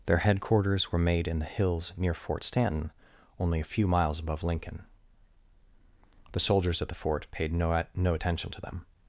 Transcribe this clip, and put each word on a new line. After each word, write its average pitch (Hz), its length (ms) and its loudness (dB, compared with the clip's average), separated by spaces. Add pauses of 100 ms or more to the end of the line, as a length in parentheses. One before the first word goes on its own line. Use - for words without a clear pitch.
Their 87 100 4
headquarters 98 720 2
were 85 80 0
made 85 280 2
in 82 120 -2
the 78 60 -2
hills 87 500 -2
near 85 200 0
Fort - 280 -6
Stanton 78 500 -2 (460)
only 85 220 2
a - 140 -6
few 107 120 2
miles 82 340 2
above 80 240 -4
Lincoln. 82 420 -4 (1500)
The - 80 0
soldiers 90 400 4
at - 80 -2
the - 60 -10
Fort 76 380 -2
paid 80 200 -2
no 82 320 2 (100)
no 90 200 2
attention 85 380 -2
to - 80 -12
them. - 260 -12 (220)